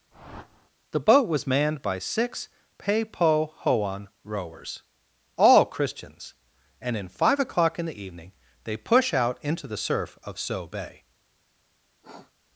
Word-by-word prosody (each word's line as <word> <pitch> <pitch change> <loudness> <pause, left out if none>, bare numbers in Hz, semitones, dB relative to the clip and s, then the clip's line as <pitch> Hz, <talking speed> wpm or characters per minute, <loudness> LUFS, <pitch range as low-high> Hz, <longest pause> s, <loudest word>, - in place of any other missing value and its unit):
The - - 0
boat 275 -5 +6
was 150 -5 -2
manned 145 +2 +1
by 95 - -2
six 230 - -3 0.3
Pe 215 +2 0
po 155 -6 +1
hoan 100 -3 -1
rowers, 100 -6 -8 0.5
all - - +9
Christians, - - -6 0.5
and 125 -2 -3
in 100 -3 -6
five 275 - +2
o'clock 170 -10 +1
in 170 - -3
the 155 -10 -8
evening 90 -2 -13 0.3
they 110 - -4
push 250 - +3
out 125 -2 +1
into 150 0 -3
the 105 -2 -7
surf - - -3
of - - -11
So - - -4
Bay. - - -10
140 Hz, 135 wpm, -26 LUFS, 100-170 Hz, 0.5 s, all